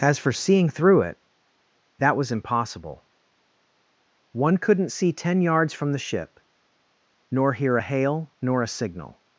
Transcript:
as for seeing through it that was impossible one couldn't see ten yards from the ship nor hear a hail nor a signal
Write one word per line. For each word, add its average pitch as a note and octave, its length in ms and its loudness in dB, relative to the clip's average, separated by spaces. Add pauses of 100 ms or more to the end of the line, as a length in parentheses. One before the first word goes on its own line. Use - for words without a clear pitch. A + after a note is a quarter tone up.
as C#3+ 140 4
for - 140 0
seeing F#3 360 2
through E3 340 4
it F2 180 -4 (800)
that C3+ 180 2
was B2+ 140 -4
impossible G#2 720 -6 (1300)
one D3 260 2
couldn't F#3 320 2
see E3+ 240 0
ten F3+ 300 0
yards D#3+ 320 2
from C#3+ 160 -4
the C#3 80 -2
ship - 400 -8 (920)
nor C3+ 240 0
hear B2 240 0
a A2+ 60 2
hail C#3 580 -2
nor B2+ 220 0
a A2+ 60 -2
signal F2 520 -10 (180)